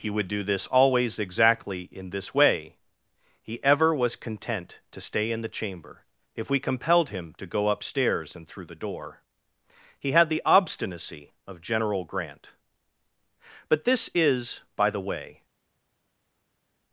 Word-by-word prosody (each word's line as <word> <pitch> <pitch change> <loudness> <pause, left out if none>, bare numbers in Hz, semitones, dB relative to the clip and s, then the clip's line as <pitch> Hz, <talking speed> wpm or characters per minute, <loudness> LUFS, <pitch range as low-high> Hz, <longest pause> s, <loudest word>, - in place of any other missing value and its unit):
He 110 - -4
would 105 -2 -2
do 105 +2 -3
this 100 -1 -1
always 125 -3 +3
exactly 100 -2 +2
in 95 -1 -11
this 100 +1 -5
way; 135 - +3 0.6
he 115 +2 -10
ever 155 +4 +5
was 125 -5 0
content 110 -4 -7
to - - -13
stay 110 +2 -1
in 115 0 -3
the 110 - -7
chamber 95 -6 -8 0.3
if 110 - -7
we 140 0 +2
compelled 150 +4 +2
him 85 -6 -9
to - - -10
go 105 +3 -1
upstairs 105 - -1
and 80 -2 -15
through - - -12
the - - -14
door. - - -9 0.8
He 135 -1 -3
had 170 -1 +6
the 155 0 -1
obstinacy 90 - +1
of 95 -4 -14
General 105 -1 -1
Grant. 80 - -8 1.2
But 155 0 +2
this 255 -1 +4
is 135 -8 +1 0.2
by 105 0 +3
the 100 -1 -4
way. 95 - -8
110 Hz, 150 wpm, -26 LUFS, 95-135 Hz, 1.2 s, had